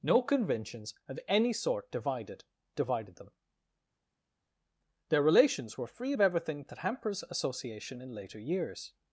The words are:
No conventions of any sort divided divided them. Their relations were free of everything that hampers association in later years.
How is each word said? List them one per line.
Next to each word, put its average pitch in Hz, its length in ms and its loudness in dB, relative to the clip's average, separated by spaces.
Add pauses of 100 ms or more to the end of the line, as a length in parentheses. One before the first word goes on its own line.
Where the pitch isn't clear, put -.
No 196 200 6
conventions 123 720 0 (120)
of 143 200 -6
any 226 260 2
sort 120 380 -2
divided 113 520 -4 (320)
divided 113 420 -2
them. - 140 -16 (1800)
Their 147 120 4
relations 147 560 4
were 120 100 -4
free 262 260 -6
of 220 100 2
everything 165 480 2
that - 100 -12
hampers 208 440 -4
association 123 760 -6
in 127 140 -10
later 104 260 -8
years. 135 540 -4 (180)